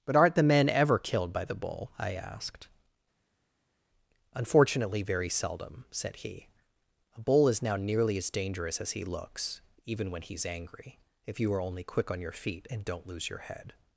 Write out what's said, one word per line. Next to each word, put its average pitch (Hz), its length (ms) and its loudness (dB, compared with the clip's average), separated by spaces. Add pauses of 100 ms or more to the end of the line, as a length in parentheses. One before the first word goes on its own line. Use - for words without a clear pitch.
"But 135 100 -2
aren't 165 200 8
the 165 80 8
men 143 260 8
ever 139 280 4
killed 90 340 -2
by 90 140 -4
the - 80 -10
bull?" 87 460 -8
I 95 160 -4
asked. 92 520 -10 (1700)
"Unfortunately 120 680 4
very 90 280 -2
seldom," - 640 -6
said - 260 -6
he. - 320 -12 (680)
"A 113 60 -14
bull 143 260 6
is 117 160 2
now 107 140 0
nearly 107 400 2
as 92 120 -4
dangerous 92 520 -4
as - 100 -4
he 95 140 -6
looks, - 560 -6 (240)
even 107 260 -4
when 85 120 -8
he's - 220 -6
angry, 87 540 -10 (260)
if - 140 -8
you 107 140 2
are 98 80 2
only 92 240 -6
quick - 260 -2
on 92 80 -4
your 82 140 -8
feet - 360 -8
and 113 140 -6
don't 87 240 -8
lose 87 220 -8
your - 100 -10
head. - 360 -12 (220)